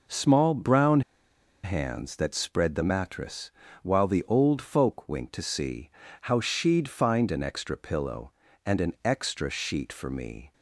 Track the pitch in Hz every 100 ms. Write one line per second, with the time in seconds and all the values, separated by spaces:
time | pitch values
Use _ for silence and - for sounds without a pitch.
0 | _ - - 139 160 139 117 131 147 151
1 | 131 _ _ _ _ _ 90 90 67 60
2 | 69 - 78 - - - 85 78 85 95
3 | 92 - - - - _ - - 87 95
4 | 98 95 - 117 143 143 - 151 123 -
5 | - 71 62 - - - 67 60 - -
6 | - - - 123 - - 170 170 135 -
7 | 120 113 117 73 69 - - 78 - 80
8 | 69 55 57 _ _ _ - 98 82 -
9 | 113 135 - - 71 - - 78 64 -
10 | 67 65 58 57 64 _